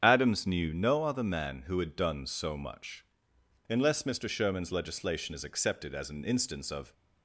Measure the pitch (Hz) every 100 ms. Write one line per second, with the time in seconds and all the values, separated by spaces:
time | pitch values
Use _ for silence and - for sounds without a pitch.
0 | 110 127 127 101 - 90 82 80 113 151
1 | 156 135 110 85 71 67 71 90 85 -
2 | 85 73 65 - 80 73 69 - - -
3 | _ _ _ _ _ _ - 117 143 147
4 | 139 120 113 - 104 95 85 90 80 -
5 | 92 82 - 76 76 - 113 95 80 69
6 | 71 73 73 123 - 71 - 71 69 _
7 | _ _